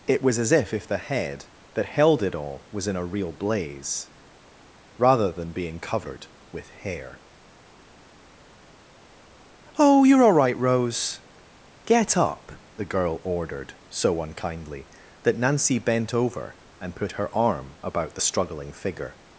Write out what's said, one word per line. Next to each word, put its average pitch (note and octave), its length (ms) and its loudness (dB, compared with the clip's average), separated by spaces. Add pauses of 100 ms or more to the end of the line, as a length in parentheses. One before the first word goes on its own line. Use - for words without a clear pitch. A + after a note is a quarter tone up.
It C3 160 0
was B2 160 2
as A#2 120 0
if D3 220 2
if G#2 140 -6
the G2+ 100 -2
head F2 500 -6 (280)
that A2 100 -2
held D3 380 4
it F2+ 120 -2
all D2 360 -8
was G2+ 160 -6
in G2 80 -2
a F2+ 100 -4
real F2+ 260 -4
blaze, D#2 760 -6 (880)
rather A#2 340 4
than E2+ 220 -8
being E2+ 260 -6
covered D#2+ 480 -6 (240)
with - 180 -12
hair. C2+ 520 -12 (2500)
"Oh, C#4 260 8
you're C4 200 8
all G#3+ 100 8
right, C3+ 240 4
Rose. B2 640 0 (640)
Get A#3 320 4
up," G#2 340 -2 (260)
the G#2 80 -4
girl F2 380 -2
ordered D#2+ 520 -6 (140)
so F2 320 0
unkindly D#2 680 -10 (340)
that G#2+ 140 2
Nancy C3 400 0
bent A2+ 360 0
over A#2 440 -2 (220)
and F2+ 160 -10
put - 180 -6
her - 220 -4
arm D#2+ 480 0
about E2+ 320 -6
the - 60 -8
struggling D2+ 520 -4
figure. D2+ 480 -8 (200)